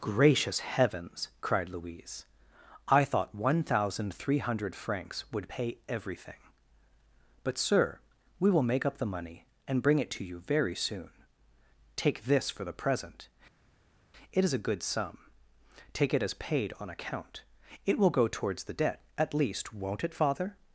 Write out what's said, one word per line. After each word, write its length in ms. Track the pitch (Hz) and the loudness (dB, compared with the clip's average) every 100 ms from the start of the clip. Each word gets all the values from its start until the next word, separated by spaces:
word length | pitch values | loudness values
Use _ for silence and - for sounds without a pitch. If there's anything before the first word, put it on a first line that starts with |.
"Gracious 600 | - 101 147 131 - - | -2 6 6 6 0 -4
heavens!" 680 | - - 127 87 87 - - _ | -4 2 2 2 -10 -12 -12 _
cried 280 | - 104 87 | 0 0 0
Louise, 560 | 90 85 85 - - - _ - - - - - | -6 -8 -12 -14 -16 -16 _ -20 -20 -20 -18 4
"I 180 | 139 | 4
thought 300 | 139 107 90 | 6 0 0
one 260 | 101 117 165 | 0 2 2
thousand 540 | - 117 104 - 104 | 2 2 2 -2 -6
three 240 | - - 139 | -4 0 0
hundred 360 | 113 113 101 | 0 -2 -4
francs 560 | - - 98 82 - - | -6 -4 -4 -6 -12 -6
would 200 | 113 90 | -6 -6
pay 320 | - 120 - - | -6 -6 -6 -6
everything! 500 | 117 98 87 - - - _ _ _ _ _ _ _ _ _ | -6 -6 -8 -12 -18 -20 _ _ _ _ _ _ _ _ _
But, 140 | 131 - | -6 -4
sir, 420 | - 202 87 - _ _ _ _ | 2 4 4 -2 _ _ _ _
we 120 | 196 | 4
will 100 | 175 | 6
make 240 | 120 127 135 | 4 2 -2
up 140 | - | -2
the 100 | 113 | -4
money, 380 | 90 82 82 _ _ - | -4 -8 -14 _ _ -2
and 140 | 131 | 2
bring 160 | 147 151 | 4 4
it 140 | 120 | 0
to 120 | - | -6
you 140 | 95 87 | -8 -10
very 380 | - 147 107 87 | -2 0 0 -2
soon; 340 | - 101 80 _ _ _ _ _ _ _ - - | -6 -6 -10 _ _ _ _ _ _ _ -16 0
take 300 | 151 135 120 | 0 0 2
this 240 | 139 - | 2 0
for 160 | - 90 | -8 -10
the 80 | |
present, 560 | - 135 127 85 - - _ - _ _ _ _ _ _ - - | -4 -2 -2 -4 -18 -20 _ -20 _ _ _ _ _ _ -20 -4
it 120 | 185 | 0
is 80 | 190 | 2
a 120 | 131 | 0
good 180 | 110 98 | -2 -2
sum; 480 | - 113 92 - - - - _ _ - - | -2 -4 -4 -8 -20 -20 -20 _ _ -20 -14
take 200 | - 143 | -2 0
it 80 | 135 | 2
as 140 | 101 | 0
paid 380 | - - 151 104 - | -4 -2 -2 -2 -6
on 120 | 98 | -12
account; 520 | 82 - 113 - - _ - - - - | -10 -8 -8 -10 -20 _ -20 -20 -6 -2
it 100 | 240 | 4
will 140 | 190 | 4
go 160 | 135 113 | 4 2
towards 380 | - 101 95 | 0 -4 -4
the 120 | - - | -8 -2
debt, 260 | 151 - _ - | -2 -2 _ -4
at 160 | 156 | -2
least, 400 | 151 127 95 - | 2 0 -2 -10
won't 300 | 107 95 104 | -6 -4 -2
it, 100 | - | -4
father?" 440 | - 147 139 190 - _ | 0 0 0 -6 -8 _